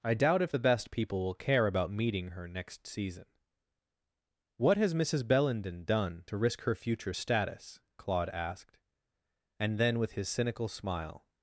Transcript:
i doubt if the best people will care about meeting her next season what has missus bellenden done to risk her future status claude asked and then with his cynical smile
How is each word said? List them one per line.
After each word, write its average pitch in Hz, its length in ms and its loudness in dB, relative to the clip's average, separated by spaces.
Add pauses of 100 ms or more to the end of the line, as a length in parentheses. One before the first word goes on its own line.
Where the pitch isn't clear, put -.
i 117 120 2
doubt 151 260 4
if - 120 0
the 131 100 0
best 123 320 2
people 101 320 0
will 92 100 0
care 131 320 2
about 92 240 0
meeting 101 380 -2
her 87 180 -10
next - 400 -10
season 92 400 -6 (1300)
what 170 220 4
has 202 160 2
missus 160 300 0
bellenden 110 600 0
done 90 400 0
to 107 100 -6
risk 113 260 0
her 113 120 0
future 110 400 -2
status - 680 -4 (180)
claude 87 340 0
asked - 500 -8 (800)
and 107 180 0
then 117 220 2
with 110 140 -2
his 101 140 -4
cynical 120 380 -2
smile 87 600 -6 (140)